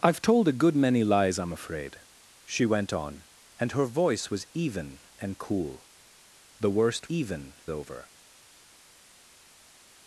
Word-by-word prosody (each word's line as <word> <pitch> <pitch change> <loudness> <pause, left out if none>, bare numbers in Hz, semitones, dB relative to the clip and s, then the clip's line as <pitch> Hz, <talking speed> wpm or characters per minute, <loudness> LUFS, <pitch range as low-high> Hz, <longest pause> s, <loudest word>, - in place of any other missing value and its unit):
"I've 170 -1 +5
told 230 +1 +6
a 150 - +6
good 165 +6 +4
many 125 -4 +5
lies, 100 -3 +4
I'm 90 -3 -4
afraid," 75 -3 -9 0.4
she 125 - +1
went 105 -3 +1
on, 75 -2 -6 0.3
and 120 0 -1
her 140 +2 +2
voice 125 - 0
was 100 -1 -4
even 95 - -4 0.2
and 100 -1 -7
cool. 100 -4 -5 0.7
The 100 - +2
worst 115 +3 +2
even 90 - -4 0.2
over. 75 -3 -9
105 Hz, 130 wpm, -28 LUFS, 90-140 Hz, 0.7 s, told